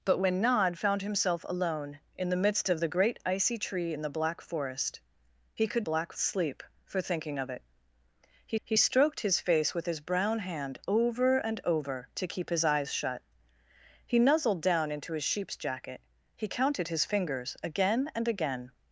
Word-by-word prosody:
But 190 - +3
when 185 0 +2
Nod 205 -8 +3
found 200 -1 +1
himself 190 -4 +1
alone 155 -5 -3 0.2
in 185 -1 -2
the 180 0 +1
midst 205 -1 +2
of 175 -3 +2
the 165 - +1
great 190 +8 +2
icy 195 +5 +1
tree 175 -5 -2
in 150 - -5
the 150 - -2
black 160 +3 -2
forest, 135 -5 -3 0.5
he 220 - +1
could 225 +1 -1
black 160 -3 -2
sleep 165 -8 0 0.2
for 190 - -2
thinking 160 -5 -3
of 135 0 -3
it. 130 - -7 0.8
He 220 - -2
he 220 - -1
stroked 285 +7 +5
his 200 -5 +3
face 160 -3 +2
with 170 0 -3
his 165 -3 -3
brown 190 +7 0
hand 150 -8 -5
over 240 +5 +3
and 225 -3 -3
over 140 -6 -1
to 185 - -2
keep 180 +1 -5
his 165 -1 +2
eyes 150 -2 +2
shut. 125 -1 -2 0.8
He 240 - +3
nuzzled 245 - +4
down 165 -5 +2
into 150 +2 -6
his 155 -2 -2
sheep's 200 +5 -1
jacket. 130 - -6 0.3
He 215 - -5
counted 260 - 0
his 160 -2 +2
fingers 140 -11 -2
again 210 - +1
and 230 +1 -2
again. 135 - -2
180 Hz, 180 wpm, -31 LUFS, 155-210 Hz, 0.8 s, stroked